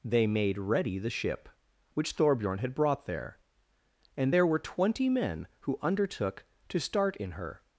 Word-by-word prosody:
They 120 Hz, -2 st, +4 dB
made 105 Hz, -2 st, +1 dB
ready 100 Hz, -1 st, 0 dB
the 115 Hz, +5 st, -3 dB
ship -, -, -3 dB, 0.5 s
which 155 Hz, +1 st, -1 dB
Thorbjorn 115 Hz, -, +3 dB
had 130 Hz, +2 st, -3 dB
brought 145 Hz, 0 st, +2 dB
there, -, -, -6 dB, 0.8 s
and 135 Hz, 0 st, +2 dB
there 180 Hz, 0 st, +7 dB
were 160 Hz, -1 st, +3 dB
twenty 225 Hz, +8 st, +1 dB
men 255 Hz, -1 st, -1 dB
who 135 Hz, -, -3 dB
undertook 175 Hz, -, -1 dB, 0.2 s
to 180 Hz, -, 0 dB
start 195 Hz, +6 st, 0 dB
in 95 Hz, -3 st, -6 dB
her. -, -, -9 dB
135 Hz, 160 wpm, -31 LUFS, 105-180 Hz, 0.8 s, there